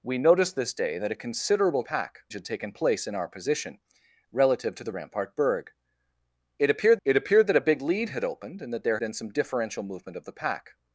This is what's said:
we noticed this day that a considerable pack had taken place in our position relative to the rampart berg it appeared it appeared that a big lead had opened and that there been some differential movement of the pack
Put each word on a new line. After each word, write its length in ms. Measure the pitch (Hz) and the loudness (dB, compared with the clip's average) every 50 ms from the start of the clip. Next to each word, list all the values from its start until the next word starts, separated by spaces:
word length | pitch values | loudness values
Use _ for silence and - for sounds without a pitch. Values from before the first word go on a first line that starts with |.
| - | -4
we 140 | 117 131 | -4 -4
noticed 380 | 127 135 160 180 175 185 180 - | 2 6 6 6 6 4 0 0
this 180 | 139 123 110 - | -4 -4 -4 -2
day 240 | - 95 80 78 | -4 -4 -2 -2
that 140 | 90 104 104 | -4 -4 -4
a 140 | 110 - - | -6 -6 -8
considerable 580 | 120 113 - - - 202 196 202 180 143 131 | -8 -8 -6 -2 0 2 2 2 2 0 -2
pack 420 | 117 - 156 135 90 - _ - _ _ | -4 -2 -4 -4 -6 -6 _ -20 _ _
had 120 | - 101 87 | -14 -14 -8
taken 280 | - 117 98 - 104 | -8 -8 -6 -6 -10
place 340 | 98 - 165 143 110 - - | -6 -2 0 0 0 0 -4
in 80 | 110 101 | -6 -4
our 140 | 95 87 82 | -6 -6 -6
position 500 | - 98 90 139 151 - - 85 73 _ _ _ _ _ _ _ _ _ _ _ | -8 -8 -4 -4 -4 -2 -4 -10 -12 _ _ _ _ _ _ _ _ _ _ _
relative 420 | - 123 135 135 127 - - 110 92 | 2 2 4 4 2 0 -2 -6 -6
to 80 | - 117 | -6 -10
the 80 | 110 | -8
rampart 460 | 95 90 78 76 - 104 98 - _ | -8 -8 -10 -6 -4 -4 -4 -4 _
berg 360 | - 143 131 104 87 - - _ _ _ _ _ _ _ _ _ _ _ _ _ _ _ _ _ _ | 0 2 2 2 0 -4 -12 _ _ _ _ _ _ _ _ _ _ _ _ _ _ _ _ _ _
it 120 | 143 139 | 2 2
appeared 300 | 139 - - 220 233 - _ | 2 2 4 4 4 4 _
it 120 | 135 131 | 2 2
appeared 320 | 135 - - 196 220 214 | 2 2 6 4 6 6
that 80 | 190 180 | 6 2
a 120 | 139 - | 4 4
big 140 | 156 151 127 | 4 2 2
lead 280 | 135 151 180 208 233 202 | 0 -2 0 -2 -2 -4
had 140 | 135 127 98 | -4 -4 -4
opened 380 | 87 78 _ - 113 175 196 | -4 -4 _ -12 -14 -12 -12
and 100 | 156 120 | -10 -8
that 120 | 120 110 - | -8 -2 0
there 160 | 117 110 107 | 0 0 0
been 140 | 117 107 | -2 -6
some 160 | 107 - 113 104 | -6 -8 -10 -4
differential 560 | 104 147 139 - - 123 113 107 - 117 101 | -2 -2 -2 0 -2 -2 -2 -2 -4 -8 -8
movement 320 | 98 95 90 _ 95 87 | -8 -10 -10 _ -12 -14
of 80 | 90 - | -12 -14
the 80 | - | -14
pack 420 | - - 156 143 110 - _ - _ _ _ _ | -14 -6 -6 -4 -4 -6 _ -20 _ _ _ _